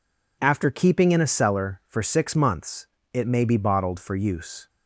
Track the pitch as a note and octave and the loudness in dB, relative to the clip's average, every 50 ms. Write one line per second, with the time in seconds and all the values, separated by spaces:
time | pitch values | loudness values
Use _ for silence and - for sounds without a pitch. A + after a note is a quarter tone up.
0 | _ _ _ _ _ _ _ _ C3+ C#3 D3 - - C#3+ - - - F3+ F3 - | _ _ _ _ _ _ _ _ 0 0 0 2 0 -2 0 2 2 2 4 4
1 | F3+ F3+ F3 E3 D#3+ C3+ - - B2+ G#2 G2+ G2 F#2+ F#2+ F#2+ - _ _ - A2+ | 4 4 4 2 2 0 0 2 2 2 2 0 -2 -4 -6 -10 _ _ -6 -4
2 | G2+ - - D#3+ D#3 - - D#3+ D3 B2 F#2 C#2+ - - - - - _ _ _ | -4 0 -2 -2 -2 0 0 2 2 2 0 -2 -8 -12 -14 -14 -16 _ _ _
3 | _ _ - B2+ A2+ A#2+ B2 A#2+ A#2+ A2+ A#2 A2 G2 G#2+ G2 G2 F#2 F2+ F2+ F2 | _ _ -6 -4 -2 0 0 0 2 2 2 2 2 0 0 0 0 -2 -6 -6
4 | - - G2 F#2+ G#2 G#2 F2+ E2 - - - - - _ _ _ _ | -8 -6 -4 -2 -2 -2 -4 -4 -8 -12 -16 -16 -18 _ _ _ _